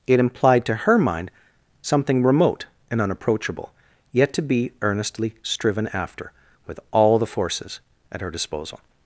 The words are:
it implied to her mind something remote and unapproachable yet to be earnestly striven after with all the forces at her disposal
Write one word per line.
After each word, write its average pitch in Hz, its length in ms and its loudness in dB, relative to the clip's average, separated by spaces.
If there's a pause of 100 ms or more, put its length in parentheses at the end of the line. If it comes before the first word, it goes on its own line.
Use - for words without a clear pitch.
it 127 120 4
implied 123 460 4
to 113 100 -2
her 220 220 2
mind 92 340 0 (500)
something 139 420 0
remote 139 420 2 (240)
and 113 120 -2
unapproachable - 720 -4 (400)
yet 123 220 2
to - 80 -2
be 127 300 -2 (100)
earnestly 107 640 -2
striven 110 500 -2
after - 380 -8 (360)
with - 120 -12 (120)
all 110 280 6
the 110 60 0
forces - 540 -6 (320)
at - 100 -10
her 90 100 -6
disposal 78 480 -10 (260)